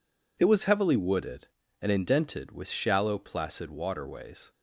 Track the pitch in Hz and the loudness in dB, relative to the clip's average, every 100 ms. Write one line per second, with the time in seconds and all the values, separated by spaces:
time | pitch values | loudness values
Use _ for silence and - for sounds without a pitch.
0 | _ _ _ _ 196 214 - 208 190 123 | _ _ _ _ 4 6 4 2 4 2
1 | 90 95 69 64 - _ _ _ 101 101 | 2 0 -2 -12 -16 _ _ _ 0 0
2 | 92 139 156 - - - - - 110 98 | 2 2 0 -8 -10 -12 -8 -4 0 2
3 | 104 104 - 90 80 - 80 78 87 85 | 2 -4 -6 -6 -6 -6 -10 -6 -6 -6
4 | 69 64 57 - - _ | -8 -10 -14 -14 -18 _